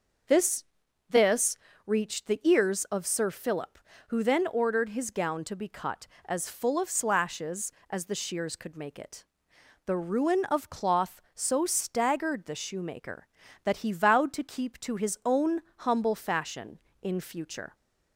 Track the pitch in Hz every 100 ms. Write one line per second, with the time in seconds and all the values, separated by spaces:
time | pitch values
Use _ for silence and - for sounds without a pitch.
0 | _ _ _ 311 - - _ _ _ _
1 | _ 233 196 233 - - _ - - 214
2 | 214 - - 208 320 339 190 196 - 202
3 | 175 - 208 - 247 180 - - _ -
4 | _ 233 220 294 370 233 233 220 226 214
5 | 233 - 170 160 160 190 208 - 147 -
6 | - - - 175 - - 240 294 370 -
7 | 226 190 175 - 156 185 - _ _ 190
8 | 170 202 - 175 165 - 170 156 147 -
9 | - - _ _ _ _ - _ - 185
10 | 170 220 302 370 381 302 - - 190 175
11 | 185 - _ - - 262 349 - - 233
12 | 240 285 320 262 170 156 - 190 170 123
13 | - 92 _ _ - - - 202 220 175
14 | 208 233 294 - 277 - 254 - - 214
15 | 208 - 247 262 311 330 _ _ 247 233
16 | 220 214 - 165 156 - 107 - _ _
17 | 196 185 - 175 156 - 90 _ _ _
18 | _